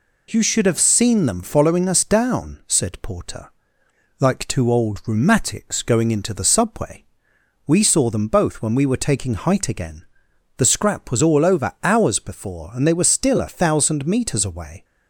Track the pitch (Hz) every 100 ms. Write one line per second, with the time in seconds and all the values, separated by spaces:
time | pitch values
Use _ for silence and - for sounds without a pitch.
0 | _ _ - 226 214 226 196 165 - -
1 | 240 226 139 90 - 147 151 175 185 175
2 | - 214 247 147 76 73 _ - 101 -
3 | - 90 - - - _ _ _ _ _
4 | _ _ 131 - - - 120 120 113 98
5 | - 110 160 220 - 104 _ - - 117
6 | 113 107 95 98 95 - 226 - - -
7 | _ _ _ _ _ _ - 175 214 165
8 | 117 107 107 202 156 - 110 123 139 127
9 | - 139 131 104 - 196 - 98 82 78
10 | - _ _ _ _ - 127 - 208 185
11 | - 117 160 147 165 180 110 _ 165 226
12 | 170 98 - - 101 85 78 123 151 170
13 | 170 - 269 240 - - 170 156 - 151
14 | 139 226 233 110 98 85 78 85 _ _